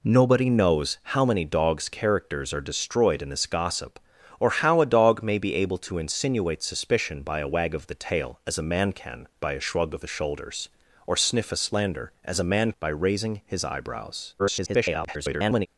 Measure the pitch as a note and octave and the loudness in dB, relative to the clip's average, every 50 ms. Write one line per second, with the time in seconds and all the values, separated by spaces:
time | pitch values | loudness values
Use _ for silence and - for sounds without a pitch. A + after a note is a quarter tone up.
0 | - - A2+ B2+ B2+ A#2+ B2+ B2 C3 B2+ B2 A2 G2 F2 D#2+ D2+ D2 - - - | 2 6 6 6 6 6 4 4 4 2 4 4 6 4 4 2 0 -4 -6 -8
1 | _ - - C3+ C3+ B2 A2 F#2+ E2 D2 - D#2+ D#2 E2 E2 C#2+ - - - - | _ -4 0 2 2 2 2 0 0 0 0 2 2 2 0 0 -6 -10 -8 -2
2 | - G#2+ G#2 F#2 - _ D2+ C#2+ C#2 - - D2 C#2 D2 D#2+ - - - - A#2+ | 0 0 0 0 -2 _ -8 -6 -6 -6 -6 -6 -6 -6 -6 -6 -6 -2 2 4
3 | A#2 G2 D#2 C#2+ D2 C#2 C#2 - - - - E2+ E2+ F2 - - - - _ - | 4 4 4 2 -4 -8 -4 -6 -4 -2 -2 -2 -2 -2 -4 -4 -8 -10 _ -20
4 | _ _ _ _ - - - _ - A#2 - - - D#3 E3+ E3 D#3 B2 A#2 A2+ | _ _ _ _ -20 -20 -4 _ 2 2 2 4 4 4 6 6 4 6 6 8
5 | A2+ A2+ A2+ - A2+ G#2+ G#2 G#2 G2+ G2+ C2 F2+ G2 F#2 F#2 F2+ - - F#2+ E2+ | 8 8 6 4 0 -2 -2 0 0 0 0 0 0 0 -2 -6 -4 -6 -4 -4
6 | D#2+ D2+ - - - C3+ B2+ A2+ F#2 E2+ D#2+ - - - - - - _ B2 A2 | -4 -4 -4 -2 -2 0 0 0 0 -2 -2 -4 -6 -8 -6 -8 0 _ 0 0
7 | - - D#2 C#2+ C#2 - D2+ D2+ D2 C#2 D#2 E2+ E2+ E2 D#2 D#2 - - - _ | 0 -4 -8 -10 -6 -6 -4 -4 -2 0 0 0 0 0 -2 -6 -8 -10 -14 _
8 | - - F#2 D#2+ C#2 B1 B1 _ _ - - - D#2 D#2+ F2 F2+ G2 G2+ F#2 - | -6 -2 -2 -2 -2 -4 -10 _ _ -6 -4 -4 -2 -2 0 0 0 0 -2 -6
9 | - - A#1+ A#1+ - - _ _ - D2 C#2+ C2+ - - - F2 E2 D#2+ D#2 D#2+ | -12 -14 -14 -14 -16 -20 _ _ -4 -4 -4 -4 -6 -2 0 0 0 0 -4 -10
10 | - - - - D#2 D2 D2 - - - - - - - _ _ _ _ _ _ | -10 -10 -6 -4 -4 -4 -4 -6 -10 -12 -10 -12 -12 -12 _ _ _ _ _ _
11 | _ - F2+ - - - - A#2 G#2+ - - - - - - G#2 G#2 G2 E2 - | _ -2 0 0 2 2 0 -2 -2 -2 -4 -4 -4 -2 0 0 0 0 -2 -6
12 | B1 - _ _ _ - F2+ F2 F2 F2+ G2 G#2 A2+ A2+ G2+ _ - D#2 D2+ D2+ | -10 -12 _ _ _ -4 -2 -2 0 2 2 2 2 0 -2 _ -4 -4 -2 0
13 | F2 F#2+ G2+ G2 A2+ A2 G#2+ G#2+ _ _ F#2+ F2+ D#2+ C2+ B1+ C#2 - - A#2+ A2+ | 2 0 0 0 -2 -6 -6 -8 _ _ -6 -4 -4 -4 -6 -6 -8 -8 -10 -10
14 | A2 G#2 - - - - _ - G2 G2+ - - F#2 - G#2 A#2+ A2 - D#2 D#2 | -10 -10 -12 -12 -14 -14 _ -2 -2 0 0 -2 -4 0 2 2 2 2 0 0
15 | D#2+ - - D2+ D2 E2+ E2 D2+ G2 G#2+ A#2+ G#3+ G2 _ _ | -2 -4 -4 -4 -4 -2 0 2 2 2 2 2 0 _ _